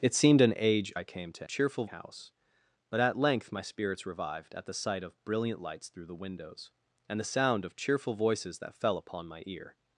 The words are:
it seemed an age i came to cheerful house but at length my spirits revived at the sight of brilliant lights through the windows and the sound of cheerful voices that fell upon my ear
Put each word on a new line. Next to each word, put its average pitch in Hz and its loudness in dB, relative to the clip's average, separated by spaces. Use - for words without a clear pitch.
it 127 2
seemed 147 10
an 113 8
age 107 2
i 87 -6
came 87 -10
to - -14
cheerful 135 -2
house - -14
but 110 0
at 123 2
length 131 0
my 98 -6
spirits 98 -4
revived 82 -8
at 92 -12
the 92 -8
sight 95 -4
of - -16
brilliant 110 -2
lights 80 -10
through 87 -12
the 87 -10
windows 87 -12
and 107 -2
the 107 -4
sound 127 2
of 87 -10
cheerful 139 0
voices 107 0
that - -12
fell 98 0
upon 82 -10
my 80 -14
ear 92 -10